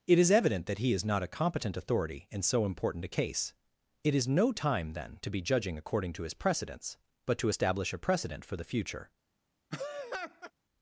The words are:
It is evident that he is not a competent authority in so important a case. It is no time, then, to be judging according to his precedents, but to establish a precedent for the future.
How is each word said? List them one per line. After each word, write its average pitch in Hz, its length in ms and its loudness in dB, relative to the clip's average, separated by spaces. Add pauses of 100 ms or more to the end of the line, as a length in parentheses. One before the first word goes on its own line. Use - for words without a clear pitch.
It 175 100 8
is 175 140 6
evident 151 340 4
that 101 140 -2
he 120 140 2
is 95 120 0
not 104 160 2
a 90 60 -2
competent 156 500 -2
authority 80 540 -2
in 101 100 -4
so 113 240 2
important 87 400 -2
a - 100 -10
case. - 400 -4 (500)
It 147 100 4
is 127 140 2
no 185 240 4
time, 95 420 0
then, 73 300 -8
to 104 60 -4
be 101 120 -2
judging 101 340 0
according 92 380 -2
to - 80 -8
his 80 140 -6
precedents, - 640 -4 (280)
but 120 140 0
to 113 100 2
establish 95 460 0
a 92 60 -8
precedent - 460 -2
for 95 120 -6
the 85 80 -8
future. - 460 -4 (1700)